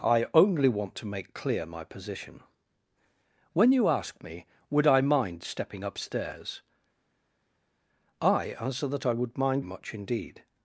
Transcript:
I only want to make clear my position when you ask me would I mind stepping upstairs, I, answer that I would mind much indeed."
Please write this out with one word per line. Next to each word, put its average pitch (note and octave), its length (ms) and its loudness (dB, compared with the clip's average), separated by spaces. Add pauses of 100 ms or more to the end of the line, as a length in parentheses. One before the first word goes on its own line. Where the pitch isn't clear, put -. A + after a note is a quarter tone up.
I A#2 300 4
only D#3+ 340 6
want G#2 280 0
to - 100 -10
make G2+ 300 -8
clear G2+ 320 -4
my E2 160 -10
position - 580 -12 (1120)
when A3+ 180 6
you B3+ 160 4
ask B2 360 -2
me E2+ 240 -12 (220)
would D3 180 4
I C3+ 140 6
mind A#2+ 420 0
stepping - 400 -8
upstairs, E2+ 800 -8 (1600)
I, A#2 400 2
answer C3 280 -4
that C3 180 -4
I A#2+ 80 2
would A#2 240 -4
mind C3+ 260 0
much - 320 -12
indeed." G2+ 480 -6 (220)